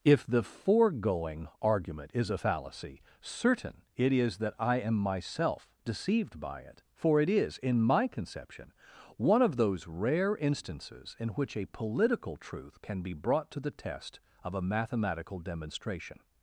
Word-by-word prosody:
If 145 -4 +8
the 120 0 +3
foregoing 110 - +2
argument 90 -9 0
is 120 -1 0
a - - -1
fallacy, - - -4 0.2
certain 245 0 0
it 130 +2 +3
is 120 -7 +3
that 110 0 -3
I 125 +2 +2
am 115 -2 0
myself 95 -3 -2
deceived 200 - -1
by - - -8
it, - - -21
for 155 -2 +4
it 150 - +3
is, 210 +1 +2
in 125 -3 +2
my 225 - +5
conception, - - -10 0.4
one 230 +5 +6
of 170 - +3
those 95 -8 +1
rare 155 - +1
instances 145 - -4
in 115 0 -3
which 140 -1 -3
a 100 - -2
political 115 - 0
truth 70 +1 -13
can 95 -4 -6
be 90 0 -6
brought 75 - 0
to - - -7
the - - -4
test - - -10 0.2
of 90 +2 -6
a 95 - -2
mathematical 100 -4 -2
demonstration. 80 -3 -7
115 Hz, 155 wpm, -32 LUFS, 95-145 Hz, 0.4 s, If